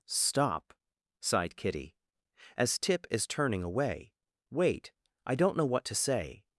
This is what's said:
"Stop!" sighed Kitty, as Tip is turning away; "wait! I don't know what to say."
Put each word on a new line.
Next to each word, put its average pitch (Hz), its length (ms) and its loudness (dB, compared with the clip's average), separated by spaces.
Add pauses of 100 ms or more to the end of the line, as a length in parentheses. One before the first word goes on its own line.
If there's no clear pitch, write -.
"Stop!" - 680 0 (480)
sighed 87 340 0
Kitty, 80 400 -4 (600)
as 120 220 2
Tip 175 300 0
is 113 180 0
turning 113 360 0
away; 90 500 -4 (360)
"wait! 135 420 0 (340)
I 131 100 -2
don't 180 220 2
know 160 80 2
what 123 200 0
to 110 100 -8
say." 95 500 -2 (120)